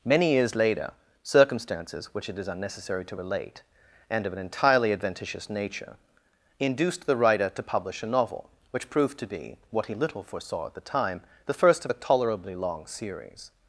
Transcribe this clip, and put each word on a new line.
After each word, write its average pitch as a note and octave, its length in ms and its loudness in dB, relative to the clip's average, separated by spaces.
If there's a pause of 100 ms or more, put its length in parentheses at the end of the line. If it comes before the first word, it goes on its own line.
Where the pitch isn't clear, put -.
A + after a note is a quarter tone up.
Many D#3+ 280 4
years B2+ 240 4
later, A2 380 2 (280)
circumstances, A2 880 2
which G#2 160 -6
it G2 120 -8
is F#2+ 80 -6
unnecessary F#2+ 580 -6
to G2+ 100 -12
relate, F#2 500 -6 (460)
and A2 160 -2
of F#2+ 60 -2
an F#2 80 -6
entirely A#2 540 4
adventitious F#2+ 560 -6
nature, G2+ 480 -8 (640)
induced C3+ 440 0
the C3+ 120 2
writer G#2+ 320 4
to - 140 -8
publish F#2+ 380 -4
a A2+ 120 -4
novel, - 360 -2 (220)
which - 180 -6
proved C#3+ 300 0
to A2+ 80 -6
be, D#2+ 300 -10 (140)
what A2 160 -2
he A2 80 -8
little A2 280 -4
foresaw F2 440 -8
at - 80 -12
the - 60 -12
time, G2 400 -2 (260)
the C#3+ 60 -4
first E3+ 320 4
of - 80 -4
a B2 40 0
tolerably A2 640 0
long F2 300 -4
series. E2+ 640 -12 (180)